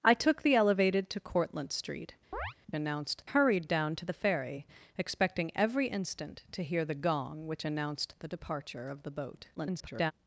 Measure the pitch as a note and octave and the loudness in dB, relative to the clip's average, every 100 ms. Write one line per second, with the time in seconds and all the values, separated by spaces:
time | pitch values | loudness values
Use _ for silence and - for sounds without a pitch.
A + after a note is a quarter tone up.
0 | A3+ A#3 D#4 D#4 D4 B3 G#3 G3 F#3+ G3 | 6 6 4 4 4 6 6 6 4 2
1 | F#3+ G3+ - F3 E3 D#3 C#3 - - C#3+ | -2 -10 -2 0 0 -4 -6 -6 -6 -8
2 | E3 - _ B4 - - - D#3 D3+ D3 | -10 -16 _ -8 -8 -10 -8 -4 -2 -2
3 | D3 - - C#4+ C#4 F#3+ D3+ E3 D3+ D#3+ | -4 -8 2 4 6 4 2 0 2 -2
4 | E3+ F3 G3+ E3 B2+ C#3 - - - - | -6 0 0 0 -2 -8 -12 -20 -14 -8
5 | - - F#3 - E3 - A3 C4 C4+ G3 | -6 0 0 0 -4 0 2 2 0 -2
6 | F3+ - D3+ - _ - D3+ E3+ D#3 C#3+ | -4 -6 -10 -12 _ -8 -2 -2 -2 0
7 | E3 D3+ C3 D#3 D#3+ D#3+ D#3 D3+ D3 D3 | 0 0 -2 -8 -8 -4 -2 -2 -2 -4
8 | - - D#3 E3+ - D3+ - B2 B2+ C#3+ | -8 -8 -10 -10 -6 -6 -6 -10 -10 -8
9 | C#3+ C#3+ C3 - - - D#3+ F3 - B2+ | -8 -8 -8 -10 -14 -6 -4 -4 -6 -2
10 | D#3+ _ | -2 _